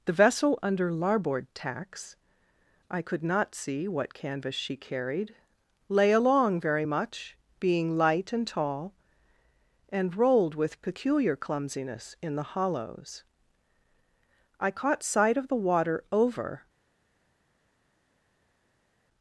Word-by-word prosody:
The 185 - 0
vessel 240 - +6
under 190 -3 +1
larboard 170 - 0
tacks, - - -9 0.7
I 180 -2 -4
could 170 0 -5
not 185 +5 +1
see 145 +6 -5
what 160 -9 -4
canvas 135 -2 -6
she 135 - -4
carried, 135 - -5 0.5
lay 200 +1 +6
along 235 -4 +5
very 155 -2 +1
much, 230 - -4 0.2
being 170 -3 +1
light 165 +6 +3
and 235 -1 -1
tall, 155 +3 -4 1.0
and 190 -2 -2
rolled 230 - +5
with 155 +1 -3
peculiar 270 - 0
clumsiness 135 -5 -6
in 155 -4 -5
the 150 +5 -7
hollows. 180 -11 -4 1.4
I 195 +1 +1
caught 285 +8 -1
sight 220 +2 +4
of 265 -1 -3
the 260 -3 +1
water 165 -4 +1
over 230 +4 0
180 Hz, 110 wpm, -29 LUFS, 150-215 Hz, 1.4 s, vessel